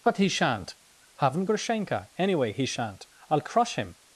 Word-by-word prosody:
But 235 - +4
he 195 0 +5
shan't 180 - +1 0.5
haven't 155 +7 +2
Grushenka, 215 -1 -1
anyway, 180 - +2
he 130 +6 -1
shan't! 115 -6 -4 0.2
I'll 155 -1 +3
crush 235 +6 +2
him!" - - -5
185 Hz, 160 wpm, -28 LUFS, 135-215 Hz, 0.5 s, he